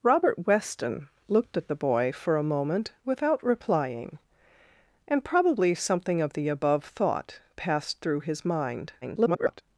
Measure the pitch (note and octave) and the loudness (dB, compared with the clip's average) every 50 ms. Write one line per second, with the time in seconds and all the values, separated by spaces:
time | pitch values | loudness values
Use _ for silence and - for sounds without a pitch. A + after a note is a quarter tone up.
0 | - A#3+ C4+ E4 F4 E4+ - - E3+ - G3+ G#3+ - - - - - A#2+ - - | 6 4 4 6 4 2 0 0 2 2 2 2 2 -6 -8 -6 -4 -4 -4 -6
1 | C#3+ _ _ _ _ - G3+ A3 A#3+ _ - F3+ - - D3+ C#3+ - C#3 A#2+ A#2 | -10 _ _ _ _ 0 0 0 0 _ -6 -6 -4 -4 -6 -2 0 2 2 2
2 | B2 B2+ - - - F3 D#3+ D3+ D3 D3+ D3+ C#3+ C#3+ D3 E3+ G3+ A3 - _ _ | 2 0 -2 -4 0 0 0 2 2 0 0 0 0 0 -2 -2 -4 -6 _ _
3 | _ B3+ C4 - D4+ D4+ D#4+ - - B3 A#3+ - - - F#3 D#3 C#3+ C3 A#2+ A#2 | _ -4 -2 0 2 0 0 0 2 0 0 0 0 0 0 2 0 -2 -6 -8
4 | A2+ - - - _ _ _ _ _ _ _ _ _ _ _ _ _ _ _ _ | -10 -12 -14 -18 _ _ _ _ _ _ _ _ _ _ _ _ _ _ _ _
5 | _ - C#4+ C#4+ - - D#4+ F4+ F4+ F4+ D4 G#3 F#3 F3+ F3 - - - F#3+ F3+ | _ -2 -2 -2 -2 2 2 4 4 4 4 4 2 2 2 0 0 -2 -2 0
6 | - - F3 E3 D#3 C#3+ - D#3+ D3 D3+ D3 C3+ - D3 D3 D3 - - _ - | 0 0 0 0 0 -2 -2 -4 -2 -2 -2 0 2 2 2 2 0 -8 _ -2
7 | G#3 D#3+ - - - - - - _ _ _ - - F3+ D3+ D3+ - - - _ | 0 0 0 -2 -4 -10 -18 -20 _ _ _ -8 -4 -2 -2 -2 -2 -6 -12 _
8 | - E3 D3 D3 D3 D#3+ D#3 - - F3 E3+ D#3 C#3+ B2 A#2+ A#2 - D#3 - _ | -4 -2 -2 -2 -2 -4 -6 -4 -4 -4 -2 -2 -2 -4 -6 -8 -10 -12 -14 _
9 | B2 B2+ - G#3 A3 F3 E3+ - - - _ - _ _ _ | -12 -10 -2 0 0 0 0 0 -2 -4 _ -6 _ _ _